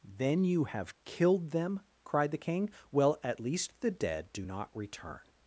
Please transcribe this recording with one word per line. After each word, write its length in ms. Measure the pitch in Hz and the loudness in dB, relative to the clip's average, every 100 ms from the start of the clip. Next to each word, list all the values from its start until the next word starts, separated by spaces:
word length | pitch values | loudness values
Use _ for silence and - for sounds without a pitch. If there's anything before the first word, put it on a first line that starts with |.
"Then 400 | - 98 131 160 | -18 -2 2 4
you 220 | 185 175 | 4 2
have 300 | 131 113 90 - | 0 -2 -6 -10
killed 460 | - - 175 190 160 | -14 2 4 4 2
them?" 300 | 165 175 196 _ _ | -2 -2 -6 _ _
cried 280 | - 147 147 | -2 2 2
the 60 | 151 | 0
king; 320 | - 175 208 - - | -2 -2 -2 -6 0
"well, 260 | 143 139 151 | 4 4 4
at 180 | 123 117 | -4 -4
least 420 | 117 170 - _ | -2 -2 -4 _
the 80 | 233 | -4
dead 420 | 180 90 78 80 | 0 -2 -2 -6
do 140 | - | -8
not 320 | 92 95 - 113 | -6 -6 -6 -8
return." 440 | 104 - - - - _ | -10 -10 -12 -14 -18 _